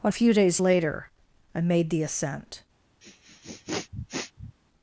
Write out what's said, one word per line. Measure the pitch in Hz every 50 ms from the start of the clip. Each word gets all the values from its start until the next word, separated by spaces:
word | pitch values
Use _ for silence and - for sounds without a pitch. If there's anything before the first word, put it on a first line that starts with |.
| -
A |
few | 208 - - 233 233
days | 220 208 196 180 170 -
later | 185 185 185 180 165 151 - - - - _ _ _ _ _ _ _ _ _
I | 165
made | 170 175 175 170 170 160
the | 170 156 156
ascent. | 143 - - 165 143 143 - - _ - - _ _ _ _ _ _ _ _ - - - _ _ - - - - - - - _ - - - - _ - - - _ - - - - _ - - - _ _ _ _ _ _